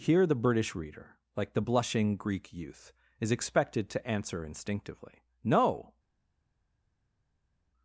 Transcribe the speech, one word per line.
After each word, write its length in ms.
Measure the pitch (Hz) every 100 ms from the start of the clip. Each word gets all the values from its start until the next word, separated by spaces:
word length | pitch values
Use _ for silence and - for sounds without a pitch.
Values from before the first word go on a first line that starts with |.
Here 240 | - 170
the 180 | 180 135
British 300 | 123 113 107
reader, 460 | 95 78 - - _ _
like 180 | - 104
the 80 | 110
blushing 560 | 104 120 117 117 107 101
Greek 380 | 107 98 -
youth, 400 | 85 73 - - _ _ _
is 120 | 107
expected 580 | 120 - 165 143 117 101
to 180 | - 127
answer 380 | 104 101 90 78
instinctively, 800 | - - 101 - - - _ _ _
No! 500 | 107 180 254 87 - _ _ _ _ _ _ _ _ _ _ _ _ _ _ _ _ _ _ _